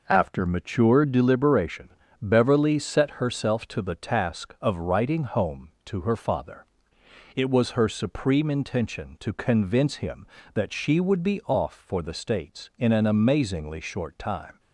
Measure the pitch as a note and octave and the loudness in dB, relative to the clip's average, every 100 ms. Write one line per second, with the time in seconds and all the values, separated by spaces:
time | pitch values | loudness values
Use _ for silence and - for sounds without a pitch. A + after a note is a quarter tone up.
0 | - F#2 - - F2+ F2 - - A2+ C3 | 2 2 2 -2 -2 -2 -4 4 6 6
1 | D3 B2+ B2 B2+ C#3+ B2+ F#2+ - - _ | 4 4 4 4 4 2 0 -8 -18 _
2 | _ _ G2+ A2+ A#2+ C#3+ D3+ D3+ - - | _ _ 2 4 6 4 4 0 0 0
3 | D3 - B2 - A2 A2 - - F#2 E2+ | 0 -2 -4 -2 -2 -2 -4 -6 -6 -8
4 | - A#2 F2 - - - D3 F2 E2+ F#2 | -2 0 0 -4 -18 -4 -4 -2 0 0
5 | B2+ E3 C3+ A#2+ E2+ C#2 C2 _ - G2 | 0 -2 -2 -2 -2 -4 -16 _ -10 -6
6 | G#2+ A2+ - F2+ - - - _ _ _ | -4 -4 -2 -4 -6 -18 -20 _ _ _
7 | _ - - - C3 B2+ A#2+ - A2 - | _ -20 -10 -4 2 2 2 0 0 -2
8 | G#2+ - C3+ C#3 D#3 C#3+ C3 B2+ A2+ - | -8 -4 0 2 2 -2 -2 -2 -2 -6
9 | C#2+ D2 - - - A2+ F#2+ A#2+ C#3+ - | -14 -8 -8 -4 2 2 4 2 2 -2
10 | E2+ - - - - - G2 - - D#3+ | -8 -8 -18 -20 -8 -6 -4 -4 0 0
11 | F#3 G3 F3+ G3+ - G#2+ D#2 - _ F#2 | 2 0 0 -4 -2 -2 -2 -6 _ -4
12 | E2 D#2+ - G#2+ D2 - - _ A#2+ A2 | -4 -10 -4 -4 -4 -16 -20 _ 2 4
13 | G#2+ G#2+ A2+ D3+ A2 F2+ D2+ D#2+ - G#2 | 4 4 4 2 0 -4 -6 -10 -8 -8
14 | D#2 - A2 G2 - - _ | -8 -8 -8 -8 -10 -20 _